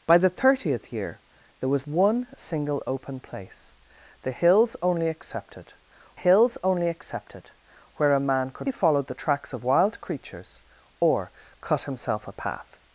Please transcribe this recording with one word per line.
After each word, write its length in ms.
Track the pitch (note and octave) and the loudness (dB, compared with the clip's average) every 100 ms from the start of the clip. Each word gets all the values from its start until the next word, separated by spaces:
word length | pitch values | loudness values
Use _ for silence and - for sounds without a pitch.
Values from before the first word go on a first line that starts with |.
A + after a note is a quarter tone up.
| - | 6
By 100 | F3 | 6
the 120 | F3+ | 6
thirtieth 640 | - C4 C4+ E3 A#2+ - | 4 2 2 0 -4 -4
year 300 | A#2 F#2 - _ _ _ _ | -6 -6 -8 _ _ _ _
there 100 | C3 | -2
was 160 | C#3 D3 | -2 -2
one 420 | D#3 G3 A#3 B3 - | 2 2 2 -6 -6
single 460 | - D#3 D3 C#3+ - | -2 -2 -2 -4 -4
open 340 | C3+ - C3 | -6 -6 -12
place, 520 | - A2+ F#2 - - _ _ - - - | -10 -12 -10 -14 -14 _ _ -20 -20 -8
the 80 | C3 | -8
hills 460 | B2 E3+ G3 A#3 - | 2 4 6 4 0
only 280 | F3+ E3+ E3 | -2 0 -2
excepted 680 | D#3 - G#2+ - - - - _ - - | -4 -6 -6 -10 -18 -18 -20 _ -20 -20
hills 440 | - F3+ G3 A#3+ - | -2 4 6 4 2
only 260 | F#3+ F3+ E3+ | -2 0 -2
excepted, 640 | E3 - A2 - F#2+ - _ _ - _ - | -4 -8 -8 -10 -18 -18 _ _ -20 _ 0
where 180 | D3 | 2
a 60 | C#3 | 2
man 320 | C#3 C3 C3 | 2 0 -2
could 180 | - | -4
he 80 | C#3 | -6
followed 340 | - E3+ C#3+ C3+ | 0 2 2 0
the 80 | |
tracks 400 | - - C#3+ - | -6 -2 -2 -2
of 100 | A#2+ | -4
wild 360 | B2 D3 G3+ - | 2 4 2 0
creatures 640 | - D3+ - F2 F#2 - _ _ _ _ | -8 -8 -8 -14 -14 -18 _ _ _ _
or 320 | E3 A#2+ F2+ - - _ | 2 2 -4 -14 -20 _
cut 220 | - C#3+ | -4 -2
himself 460 | - C3 - G#2+ - | -2 -4 -2 -4 -6
a 40 | |
path. 480 | - G2 B1 - - _ | -8 -6 -6 -12 -20 _